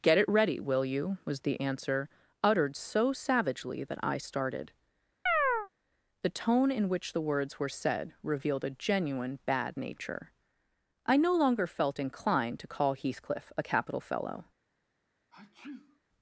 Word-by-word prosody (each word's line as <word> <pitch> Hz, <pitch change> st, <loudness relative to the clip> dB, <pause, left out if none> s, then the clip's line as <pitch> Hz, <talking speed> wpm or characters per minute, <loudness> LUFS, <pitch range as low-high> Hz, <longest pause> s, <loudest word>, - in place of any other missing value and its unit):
"Get 160 Hz, -1 st, +7 dB
it 205 Hz, -, +6 dB
ready, 215 Hz, +2 st, +4 dB
will 130 Hz, -1 st, +1 dB
you?" 140 Hz, +9 st, -2 dB
was 140 Hz, -2 st, -4 dB
the 140 Hz, -1 st, -1 dB
answer, 135 Hz, +1 st, -1 dB, 0.3 s
uttered 160 Hz, -10 st, +4 dB
so 230 Hz, -, +1 dB
savagely 255 Hz, -3 st, 0 dB
that -, -, -8 dB
I -, -, 0 dB
started. -, -, -4 dB, 1.5 s
The -, -, +1 dB
tone 255 Hz, +4 st, +3 dB
in 215 Hz, -7 st, +1 dB
which 180 Hz, -2 st, -3 dB
the 165 Hz, -, 0 dB
words 145 Hz, -2 st, -1 dB
were 140 Hz, -2 st, -2 dB
said 155 Hz, +4 st, -2 dB
revealed 145 Hz, -2 st, -1 dB
a 135 Hz, -, -3 dB
genuine 135 Hz, -, -1 dB
bad 130 Hz, -2 st, -1 dB
nature. -, -, -7 dB, 0.7 s
I 255 Hz, +3 st, +6 dB
no 350 Hz, +4 st, +5 dB
longer 245 Hz, -, +4 dB
felt 140 Hz, -3 st, -1 dB
inclined 130 Hz, -3 st, 0 dB
to -, -, -14 dB
call 140 Hz, -2 st, +1 dB
Heathcliff 135 Hz, -1 st, -5 dB
a -, -, +1 dB
capital -, -, 0 dB
fellow. -, -, -5 dB
145 Hz, 140 wpm, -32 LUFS, 135-210 Hz, 1.5 s, Get